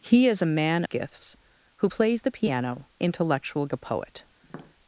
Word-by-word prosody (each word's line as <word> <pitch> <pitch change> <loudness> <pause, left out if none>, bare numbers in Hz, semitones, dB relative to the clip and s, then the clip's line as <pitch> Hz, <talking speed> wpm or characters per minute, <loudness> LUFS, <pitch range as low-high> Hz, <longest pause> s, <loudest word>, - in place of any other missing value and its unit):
He 245 +2 +7
is 215 -6 +3
a 175 - +3
man 160 +2 +2
gifts - - -5 0.4
who 205 - +3
plays 225 +4 +2
the 270 - 0
piano 125 - -2
intellectual 150 -4 0
a - - -2
poet. - - -7
170 Hz, 150 wpm, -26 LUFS, 145-225 Hz, 0.4 s, He